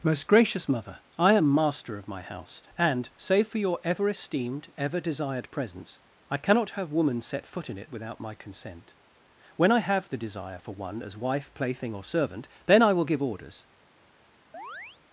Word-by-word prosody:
"Most 160 -3 +1
gracious 215 -4 +5
Mother, 115 -8 -3 0.2
I 190 +4 +8
am 155 -10 +5
master 145 -8 0
of 100 - -18
my 95 -4 -9
house, - - -13
and, 140 -8 +1
save 205 +3 +3
for 225 - -6
your 190 -5 0
ever 180 +4 0
esteemed, 140 -8 -4
ever 150 +5 -2
desired 145 -6 -4
presence, 100 - -8 0.3
I 145 - -1
cannot 205 +8 +3
have 190 -6 -6
woman 145 -7 +1
set 140 +4 -7
foot 180 - -9
in 95 - -8
it 100 - -15
without 115 0 -10
my 110 -1 -9
consent. 100 -4 -15 0.6
When 175 +5 +5
I 240 - +6
have 195 -3 0
the 130 - -5
desire 95 -5 -9
for 95 +3 -13
one 100 +3 -8
as 105 0 -11
wife, 130 +5 -4
plaything 125 -3 -4
or 100 -1 -10
servant, 135 - -3 0.2
then 205 +5 +9
I 215 -3 +8
will 170 -4 +2
give 150 -3 0
orders." 115 -9 -6
140 Hz, 185 wpm, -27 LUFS, 110-175 Hz, 0.6 s, then